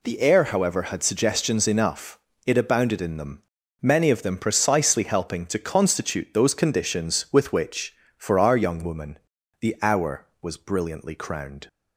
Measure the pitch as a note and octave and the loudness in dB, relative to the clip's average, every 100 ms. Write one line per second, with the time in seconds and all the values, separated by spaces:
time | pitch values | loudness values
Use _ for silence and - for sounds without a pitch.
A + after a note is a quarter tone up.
0 | - - C3 F#3 C#3+ G2 F2+ F2+ F2 F#2 | -6 0 4 4 4 0 0 -2 -4 -4
1 | - G2 A2+ - - A2 G#2 G#2+ G#2 C#2+ | -4 0 0 0 0 0 2 2 0 -2
2 | - - _ _ - B2 A#2 A#2+ B2 G2+ | -16 -20 _ _ 2 2 4 2 2 0
3 | F2 D#2 C#2+ C#2+ _ _ _ _ B2 D3+ | -4 -6 -10 -14 _ _ _ _ 2 4
4 | E3 A#2 G2 F#2 G#2+ - - C#3+ D3 - | 4 2 0 -2 0 0 2 2 2 0
5 | G2 G2+ F#2 F2+ F2 - - F#3+ G3 - | 0 -2 -2 -8 -6 -8 0 2 4 2
6 | - F#2+ - G#2+ C3+ - - F#2 E2 F2 | -2 -4 -2 2 2 2 0 0 -2 -4
7 | E2 - - C3+ - F#2 D#2 - - _ | -4 -6 2 2 2 -2 -2 -8 -10 _
8 | _ _ - F#2+ G#2+ B2+ F#2 E2+ E2 D#2+ | _ _ 0 4 4 4 0 -2 -6 -8
9 | D2 D2+ _ _ _ _ A2+ - G#2 G#2 | -10 -14 _ _ _ _ -4 0 0 2
10 | E2 C#2 _ _ E2+ D#2+ - G2 E2 D#2 | 0 -6 _ _ -12 -10 -4 -4 -2 -8
11 | - D#2 - D#2 C2+ C#2 - _ _ | -12 -12 -8 -8 -8 -14 -18 _ _